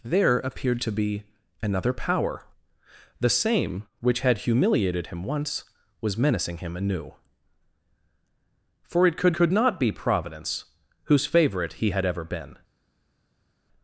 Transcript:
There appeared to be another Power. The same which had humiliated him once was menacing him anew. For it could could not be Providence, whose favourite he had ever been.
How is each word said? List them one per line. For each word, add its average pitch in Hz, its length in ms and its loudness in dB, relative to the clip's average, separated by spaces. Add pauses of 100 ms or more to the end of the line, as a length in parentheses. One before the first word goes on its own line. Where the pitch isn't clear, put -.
There 135 360 2
appeared 123 420 -2
to 113 100 -2
be 104 320 -2 (380)
another 101 320 0
Power. 123 540 -2 (720)
The 120 100 2
same 110 580 0 (120)
which 120 220 2
had 120 180 2
humiliated 117 680 2
him 87 160 -8
once 147 400 -6 (380)
was 101 160 -2
menacing 110 420 0
him 85 160 -6
anew. 90 380 -4 (1700)
For 180 240 2
it 170 120 2
could 175 180 2
could 170 180 2
not 214 260 2
be 117 140 0
Providence, 80 760 -4 (380)
whose 143 220 2
favourite 98 480 2
he 110 160 0
had 92 160 0
ever 85 180 -2
been. 80 340 -10 (1300)